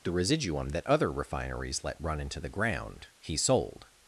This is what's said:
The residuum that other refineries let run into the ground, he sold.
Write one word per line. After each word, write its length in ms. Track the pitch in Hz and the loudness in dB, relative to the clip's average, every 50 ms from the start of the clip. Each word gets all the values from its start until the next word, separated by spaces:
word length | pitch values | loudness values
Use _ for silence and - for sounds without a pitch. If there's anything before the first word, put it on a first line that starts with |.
| _ | _
The 80 | 95 | 0
residuum 580 | 85 90 90 98 151 165 139 92 76 69 65 69 | 2 2 4 4 2 2 2 0 0 0 -2 0
that 180 | 76 - - | -2 -2 2
other 240 | - 143 156 147 90 | 4 4 4 4 2
refineries 720 | 67 69 71 - - 67 64 65 64 62 65 64 65 - - | 0 -2 -2 -2 -2 -2 -2 -2 -4 -4 -4 -4 -4 -4 -4
let 180 | 71 - - | -4 -6 -2
run 180 | 82 82 78 73 | -2 -2 -2 -2
into 200 | 71 67 - 82 | -2 -4 -4 -6
the 100 | 76 - | -6 -6
ground, 600 | - 95 107 117 90 64 53 - - - - - - - | -2 0 0 0 0 -2 -4 -8 -12 -14 -18 -20 -20 -14
he 160 | - - 160 | -6 -4 -2
sold. 540 | 143 - - 131 107 64 50 50 - - - - - - | 0 4 4 4 4 4 0 -6 -14 -18 -20 -20 -20 -20